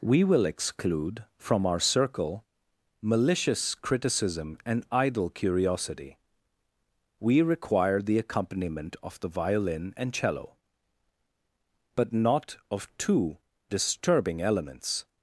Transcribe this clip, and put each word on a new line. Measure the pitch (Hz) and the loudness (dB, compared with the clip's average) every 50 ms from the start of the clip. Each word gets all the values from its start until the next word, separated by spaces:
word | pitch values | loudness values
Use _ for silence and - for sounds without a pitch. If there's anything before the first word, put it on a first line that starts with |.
| - | 2
We | 107 131 165 196 | 4 4 4 6
will | 190 185 131 101 | 6 4 4 4
exclude | 80 - - - - - - - 92 82 78 76 87 110 113 - _ _ | 0 -2 -4 -8 -8 -6 -2 -2 0 0 0 -2 -4 -6 -8 -14 _ _
from | _ - - 120 101 95 | _ 0 0 2 2 4
our | 90 85 87 | 2 2 2
circle | - - - 127 135 131 - - 85 76 90 107 _ _ _ _ _ _ _ _ _ _ _ _ - | 0 2 2 2 0 0 0 -4 -4 -2 -4 -8 _ _ _ _ _ _ _ _ _ _ _ _ -2
malicious | 107 113 113 120 156 180 175 - 151 117 - - - - | 0 2 4 4 2 2 2 0 0 0 0 -2 -6 -6
criticism | _ - - 135 120 - 127 - - 110 95 82 80 78 78 78 - - | _ -2 -2 -2 0 0 -2 0 0 -2 -2 -2 -4 -8 -8 -12 -10 -4
and | 117 113 117 - _ | -2 -2 -2 -2 _
idle | 120 127 135 139 127 113 92 87 | 0 0 0 2 0 0 -2 -2
curiosity: | _ - - 95 90 92 92 92 90 87 - - 76 - 71 67 - _ _ _ _ _ _ _ _ _ _ _ _ _ _ _ _ _ _ _ _ _ | _ -2 0 0 2 2 2 2 0 -2 -4 -8 -8 -10 -12 -16 -18 _ _ _ _ _ _ _ _ _ _ _ _ _ _ _ _ _ _ _ _ _
we | 107 110 127 151 165 | 0 4 4 4 4
require | 160 165 160 - - 107 95 90 95 98 101 | 2 0 -2 0 0 2 4 4 4 2 0
the | 101 104 107 | 2 2 0
accompaniment | 110 110 - - 113 95 - 95 95 90 85 78 76 76 80 - - - | 0 0 0 -2 -4 -2 -2 -4 -4 -4 -2 -4 -6 -8 -10 -12 -12 -14
of | - - - | -14 -10 -8
the | - | -8
violin | 87 82 90 82 92 104 107 101 90 80 80 87 95 - | -6 -4 -2 0 2 2 2 0 0 -2 -4 -6 -8 -6
and | - 127 127 123 | -6 -6 -6 -4
'cello, | - - 104 76 67 65 - _ _ _ _ _ _ _ _ _ _ _ _ _ _ _ _ _ _ _ _ _ _ _ _ _ _ _ _ _ | -2 -2 -2 -2 -2 -10 -14 _ _ _ _ _ _ _ _ _ _ _ _ _ _ _ _ _ _ _ _ _ _ _ _ _ _ _ _ _
but | - 120 104 113 | -2 -2 0 0
not | 113 113 117 123 - - - - - _ _ | 2 2 4 2 2 -2 -6 -20 -20 _ _
of | 101 98 - - _ | -6 -6 -6 -12 _
two | - - - 202 156 90 78 73 _ _ _ _ _ _ _ | -6 0 2 2 2 2 0 -4 _ _ _ _ _ _ _
disturbing | 101 98 - - - - - 175 175 143 92 87 82 82 | -4 -4 -2 -4 -4 -2 2 2 2 2 2 0 -4 -2
elements. | 87 104 107 92 78 69 64 65 - - - - - _ _ _ | 0 0 0 0 -2 -6 -14 -12 -8 -8 -8 -8 -10 _ _ _